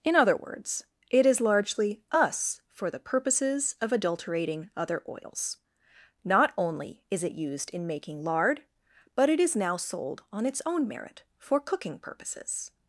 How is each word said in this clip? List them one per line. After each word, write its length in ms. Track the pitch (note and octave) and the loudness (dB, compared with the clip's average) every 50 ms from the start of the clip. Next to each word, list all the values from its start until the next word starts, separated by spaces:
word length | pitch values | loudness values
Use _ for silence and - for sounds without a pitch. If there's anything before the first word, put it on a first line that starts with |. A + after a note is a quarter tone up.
| _ | _
In 120 | D#4 E4+ | 4 4
other 200 | E4 B3+ G3 E3 | 6 6 6 4
words, 500 | - - - - - - - - - - _ _ _ _ _ | 2 0 -10 -12 -10 -8 -8 -8 -8 -10 _ _ _ _ _
it 160 | - B3+ C4 | 4 6 6
is 160 | C4+ B3 B3+ | 6 6 6
largely 600 | A#3 G#3+ G#3 G3+ G3+ - - - G#3+ G#3 G#3+ - _ _ | 4 4 4 4 4 2 0 0 0 -2 -2 -6 _ _
us 500 | - E4 C#4 D#3+ - - - - - - _ _ | 4 4 4 4 2 -4 -4 -6 -6 -8 _ _
for 200 | _ - G3+ E3+ | _ -6 -6 -6
the 100 | - - | -6 -6
purposes 760 | _ - - C4 C4 C4+ B3+ - C4+ C4+ C#4 C#4+ C#4 - - _ | _ -2 -2 0 2 2 2 2 2 0 0 0 -2 -4 -2 _
of 100 | A#3 A3 | -2 0
adulterating 800 | A#3+ A3 - F3 E3+ - - G3+ E3+ E3 E3 D#3 D#3 D#3 E3+ G#3 _ | 0 0 0 0 -2 -2 -6 -4 -2 -2 -2 -2 -4 -6 -8 -10 _
other 280 | - E3+ - E3+ - _ | -6 -4 -4 -4 -6 _
oils. 500 | - - - - - _ - - - - _ _ _ _ _ _ _ _ - - _ _ _ _ | -10 -14 -12 -14 -12 _ -8 -8 -8 -8 _ _ _ _ _ _ _ _ -20 -20 _ _ _ _
Not 300 | F3+ F#3+ G3+ C4 - - | 2 6 6 6 4 4
only 460 | - F3+ E3+ D#3+ D3 C#3+ - - _ _ _ | -2 -2 -2 -2 -4 -8 -10 -12 _ _ _
is 140 | G3+ E3+ F3 | -4 -2 -2
it 80 | E3+ | -4
used 380 | - D3+ D#3 C#3+ C#3 C#3 - - | -4 -4 -6 -4 -4 -6 -8 -8
in 160 | - F3 F3 | -6 -6 -4
making 360 | E3+ D#3 D3 - - D3+ D3 D3+ | -4 -6 -6 -8 -10 -10 -6 -4
lard, 380 | E3 E3 E3 F3 A#3 D4 - _ _ _ _ _ _ _ _ _ _ _ | 0 2 2 2 2 0 -2 _ _ _ _ _ _ _ _ _ _ _
but 140 | - C4+ D4 | 2 4 4
it 100 | D#4+ D4+ | 4 2
is 160 | F4+ F4 - | 2 2 2
now 200 | G#3+ F#3+ F3 F3+ | 0 0 0 -2
sold 460 | F3+ - - - F3 - C3+ D3+ - _ _ | -4 -6 -6 -6 -6 -6 -6 -8 -10 _ _
on 140 | - G3+ A#3 | -6 -4 -4
its 160 | C4+ C4+ - - | -2 -4 -4 -4
own 220 | D#4+ F4 E4+ C#4 | -2 0 0 -2
merit 360 | G#3 A#2+ - - - _ - _ _ _ | -2 -4 -10 -12 -14 _ -20 _ _ _
for 220 | _ - - C#4 C#4 | _ -2 0 0 0
cooking 400 | C#4 - F#4+ F4+ - E3+ D3 - | 0 -2 -4 -4 -4 -8 -10 -8
purposes. 720 | - - - _ - - - - - - - - - - _ _ _ | -12 -16 -16 _ -14 -14 -12 -12 -10 -10 -10 -10 -10 -14 _ _ _